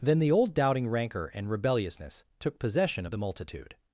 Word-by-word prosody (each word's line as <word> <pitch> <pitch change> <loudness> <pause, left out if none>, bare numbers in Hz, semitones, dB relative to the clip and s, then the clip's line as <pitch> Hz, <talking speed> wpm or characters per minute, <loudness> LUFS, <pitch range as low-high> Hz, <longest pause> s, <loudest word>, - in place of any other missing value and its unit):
Then 150 +5 +4
the 155 -1 +4
old 225 +4 +5
doubting 135 -4 +3
rancor 115 -7 -2
and 100 +3 -8
rebelliousness 110 -6 -2 0.2
took - - -4
possession 175 - 0
of 85 - -9
the 110 - -6
multitude. 100 -4 -8
120 Hz, 185 wpm, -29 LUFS, 100-150 Hz, 0.2 s, old